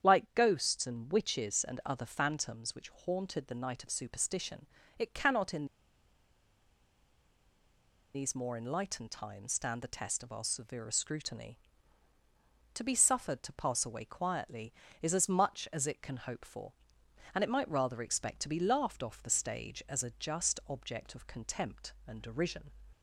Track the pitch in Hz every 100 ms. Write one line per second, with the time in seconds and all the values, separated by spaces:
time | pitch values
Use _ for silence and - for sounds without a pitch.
0 | 190 190 - - 233 156 - - 127 117
1 | 117 202 - - 104 - - 123 - 131
2 | 117 - 147 151 - 113 113 - - -
3 | - 185 190 - 131 120 127 123 - -
4 | 123 - - 185 - - - - - -
5 | - - 285 247 185 160 143 _ _ _
6 | _ _ _ _ _ _ _ _ _ _
7 | _ _ _ _ _ _ _ _ _ _
8 | _ 139 135 135 123 117 120 165 196 -
9 | 113 - 107 101 113 - 127 117 120 -
10 | - - 120 110 113 - 120 123 113 -
11 | - 151 - 113 110 - _ _ _ _
12 | _ _ _ _ _ _ _ - 233 247
13 | - 254 - 131 - - 147 120 120 113
14 | 113 - 180 170 - 117 113 - - -
15 | 160 185 - 185 196 - - 160 143 -
16 | - 131 - 117 - 107 98 _ _ _
17 | _ - - 190 208 262 262 147 131 123
18 | 117 - 110 - 143 156 185 269 254 -
19 | 117 - - - - 113 113 - - -
20 | 123 - - 160 - - - 135 - 117
21 | - 123 - 123 110 - 165 - - -
22 | - 110 113 113 170 - 143 - - -